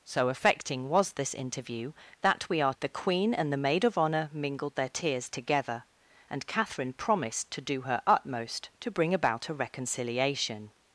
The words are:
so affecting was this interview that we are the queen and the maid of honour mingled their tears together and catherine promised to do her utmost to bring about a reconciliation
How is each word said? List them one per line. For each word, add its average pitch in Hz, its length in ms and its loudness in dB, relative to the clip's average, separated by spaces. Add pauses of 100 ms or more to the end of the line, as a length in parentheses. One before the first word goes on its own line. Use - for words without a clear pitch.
so 127 260 2
affecting 131 600 0
was 180 240 4
this - 220 -4
interview 123 580 -6 (280)
that - 280 2
we 170 100 2
are 139 200 4
the 143 80 -2
queen 196 440 0
and 156 180 0
the 139 120 0
maid 143 200 4
of 240 140 2
honour 156 340 2
mingled 143 440 -4
their 131 160 0
tears 135 400 -2
together 127 540 -2 (440)
and 139 200 -6
catherine 135 460 -2
promised - 580 0
to - 80 -6
do 135 220 -2
her 127 260 0
utmost 120 600 0 (100)
to 240 100 -4
bring 175 240 4
about 120 340 2
a 160 60 -4
reconciliation 123 1160 -2 (220)